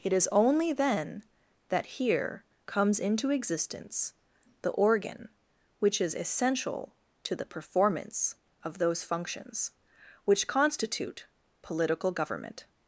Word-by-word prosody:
It 195 Hz, -, -1 dB
is 185 Hz, -2 st, +7 dB
only 290 Hz, +10 st, +4 dB
then, 225 Hz, -, -1 dB, 0.5 s
that -, -, 0 dB
here -, -, -2 dB, 0.2 s
comes 205 Hz, 0 st, +3 dB
into 220 Hz, +8 st, 0 dB
existence 240 Hz, -, 0 dB, 0.5 s
the -, -, 0 dB
organ 210 Hz, 0 st, +1 dB, 0.5 s
which 205 Hz, -2 st, +3 dB
is 170 Hz, -4 st, 0 dB
essential 255 Hz, +7 st, 0 dB, 0.3 s
to -, -, -3 dB
the -, -, -7 dB
performance 190 Hz, -3 st, +1 dB, 0.3 s
of 160 Hz, +3 st, -9 dB
those 170 Hz, -1 st, +1 dB
functions 170 Hz, +1 st, -4 dB, 0.5 s
which 405 Hz, -1 st, +4 dB
constitute 275 Hz, -5 st, 0 dB, 0.4 s
political 165 Hz, +2 st, -1 dB
government. 155 Hz, -4 st, -6 dB
205 Hz, 110 wpm, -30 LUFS, 175-260 Hz, 0.5 s, is